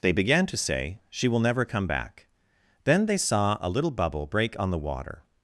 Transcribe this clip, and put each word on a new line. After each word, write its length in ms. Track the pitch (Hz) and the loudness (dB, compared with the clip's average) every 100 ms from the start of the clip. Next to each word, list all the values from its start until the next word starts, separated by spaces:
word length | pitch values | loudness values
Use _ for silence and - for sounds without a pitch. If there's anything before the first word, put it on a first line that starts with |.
They 100 | 95 | 2
began 360 | 87 98 160 185 | 2 2 2 2
to 100 | - | -2
say, 420 | - 67 69 101 _ | -4 -4 -4 -10 _
"She 180 | - 127 | -2 0
will 120 | 117 | 2
never 240 | 117 123 | 2 0
come 240 | 117 107 92 | -2 -2 -2
back." 420 | 69 58 - _ _ _ _ _ _ - | -4 -6 -16 _ _ _ _ _ _ 2
Then 200 | 175 214 | 4 4
they 120 | 196 | 0
saw 400 | - 107 101 104 | 2 2 2 2
a 80 | 92 | 0
little 240 | 101 165 | -2 -2
bubble 360 | 110 85 76 73 | -2 -2 -2 -2
break 300 | 107 117 101 | -2 -2 -2
on 120 | 95 | -2
the 80 | 85 | -2
water. 460 | 73 65 67 - _ _ | -4 -6 -8 -14 _ _